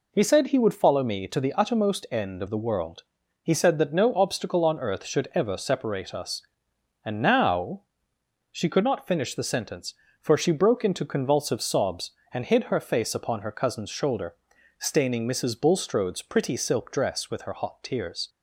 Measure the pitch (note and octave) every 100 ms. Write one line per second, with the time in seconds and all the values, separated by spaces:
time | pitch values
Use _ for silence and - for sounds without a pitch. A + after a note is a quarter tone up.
0 | _ - G#3 D4+ C#4+ C4 A3 - E3+ C#3
1 | B2+ G2+ F#2+ D3 C3+ E3 G#3+ A#3 G3+ G3
2 | - A#2 G2 F#2 G2 G#2+ A#2 G2+ E2 E2+
3 | _ _ _ _ - D#3+ F3+ D#3 D3 E3
4 | A#3 F#3 F#3+ - F#3 F3+ D#3+ D#3 B2 F#2+
5 | - D3 C3 F3+ A2+ F#2 - C3 A2+ G2
6 | F2+ G2 F2 - _ _ _ _ _ _
7 | A2 G#2+ D3 C4 C3 F2 G2 G3 _ _
8 | _ _ _ _ _ - E3+ F#3+ A3+ C4+
9 | - F3 B2 - A#2+ C3 G#2 F2+ - -
10 | _ _ - D3+ - C#3+ G3+ A#3+ G#3 F3
11 | D3 C#3+ C3 D3 - B2 - D3 G2 F2
12 | - _ _ F#3 - A#3+ - F3 - C3+
13 | G#2+ - - A2+ G#2 - C3 - G2+ -
14 | D3 A2 E2+ _ _ _ _ _ - D#3+
15 | C3 A#2+ A2+ B2+ B2+ A2+ D3+ F#3 - A#2
16 | F#2 F2+ - A3+ - A#2+ - B2+ - -
17 | A2+ - - A2 - - F#2 - - B2+
18 | F2 - - _